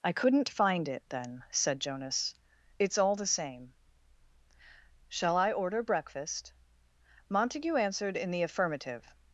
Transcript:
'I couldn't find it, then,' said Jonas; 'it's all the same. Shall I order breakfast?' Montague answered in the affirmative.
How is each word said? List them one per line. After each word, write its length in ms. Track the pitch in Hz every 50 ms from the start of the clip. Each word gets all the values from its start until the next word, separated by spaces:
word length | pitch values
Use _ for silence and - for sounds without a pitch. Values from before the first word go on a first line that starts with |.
| -
'I 100 | 202 -
couldn't 360 | - - 262 254 285 262 -
find 380 | - - 208 196 185 175 160
it, 160 | 139 131 - _ _
then,' 340 | 143 127 123 123 123 123 - -
said 280 | - - - 151 135 135
Jonas; 540 | - 143 135 135 135 135 135 127 - - - - _ _ _ _ _ - - -
'it's 180 | 202 185 -
all 180 | 208 190 196 202
the 120 | 202 202
same. 480 | - - - 160 139 127 123 127 123 - _ _ - _ _ _ _ - _ - - _ - _ _ - - - - - - - - - - - -
Shall 260 | - - 185 170 170
I 160 | 180 190 214
order 300 | - - 190 180 208 226
breakfast?' 720 | 233 233 208 160 - - - 135 147 156 - - - - - - - _ _ _ _ _ _ _ _ _ - - _
Montague 480 | _ 196 196 226 247 - 302 302 330 330
answered 400 | 269 214 196 190 - 208 196 185
in 140 | - 190 180
the 140 | 175 175 170
affirmative. 680 | 160 - - 185 170 151 139 - 135 120 117 - - - _ _ _